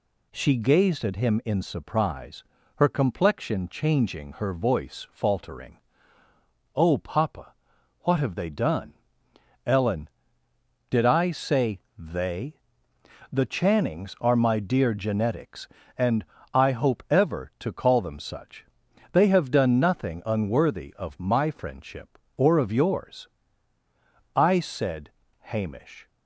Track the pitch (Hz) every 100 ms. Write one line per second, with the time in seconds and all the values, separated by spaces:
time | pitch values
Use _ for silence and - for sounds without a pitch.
0 | _ _ _ - 147 127 110 156 196 160
1 | 110 95 120 107 - 98 - 85 - 110
2 | 98 69 62 - _ _ _ _ 143 -
3 | 131 - 196 - - 101 90 - 156 147
4 | 113 76 71 - 101 87 113 117 67 -
5 | - _ 110 101 - 65 64 - _ _
6 | _ _ _ _ _ _ _ - 170 139
7 | - 151 160 - - _ _ _ _ _
8 | - 170 127 90 85 73 123 131 110 _
9 | _ _ _ _ _ _ - 135 123 85
10 | 76 _ _ _ _ _ _ _ _ 123
11 | 120 156 180 165 - 139 120 98 _ -
12 | 80 87 90 87 135 - _ _ _ _
13 | _ - - 127 131 - 185 220 135 80
14 | 98 - 120 120 117 110 95 131 131 104
15 | 104 101 117 85 64 - - - - -
16 | 123 113 - - - 131 135 120 139 123
17 | - 165 190 85 64 _ 117 - 127 127
18 | 90 71 - - - - _ _ _ _
19 | - 175 202 190 135 139 127 123 170 175
20 | 98 82 110 110 104 120 160 95 71 -
21 | 87 - 90 120 156 - 78 67 - -
22 | - _ _ - 139 165 107 113 175 139
23 | - - - _ _ _ _ _ _ _
24 | _ _ _ - 160 185 - - 101 80
25 | 76 _ _ _ - 107 90 64 - -
26 | - _